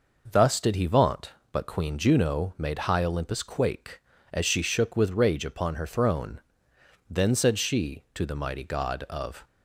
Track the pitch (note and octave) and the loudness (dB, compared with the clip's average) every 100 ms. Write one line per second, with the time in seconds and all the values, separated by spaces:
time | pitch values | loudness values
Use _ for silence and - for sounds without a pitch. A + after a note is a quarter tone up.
0 | _ _ - G2+ B2 - D3+ G2 F2+ A#2 | _ _ 0 4 4 4 -2 0 2 4
1 | F#2 - - - _ - - - D#2 D2+ | 4 0 -12 -20 _ -6 -4 -4 -4 0
2 | A#2 D3+ D#2+ C#2+ F#2+ - D2+ D2+ - F2+ | 4 4 2 0 -4 -4 -4 -4 0 0
3 | F2 E2+ D#2+ - - - A#2 - - - | 0 -2 -4 -6 -6 -2 -2 -2 -14 -20
4 | _ _ _ - F2 F2+ E2+ - A2+ A2+ | _ _ _ -4 -2 -2 0 0 0 2
5 | G#2 F#2 A#2 D#2 D#2 - F2 D2+ D#2+ - | 0 4 2 2 -6 -4 -4 -4 -6 0
6 | A#2+ D#2 A1 C#2+ _ _ _ _ _ _ | 0 0 -6 -12 _ _ _ _ _ _
7 | _ F2 G2+ B2 B2+ A2 - C3 D2+ C#2 | _ 2 2 4 2 2 -2 -2 -2 -8
8 | _ - D#2 D2 C2+ C2+ - C#2+ C2 C2 | _ -6 -4 -4 -6 -6 -6 -4 -4 -6
9 | - D2+ B1+ - - _ | -8 -8 -8 -10 -20 _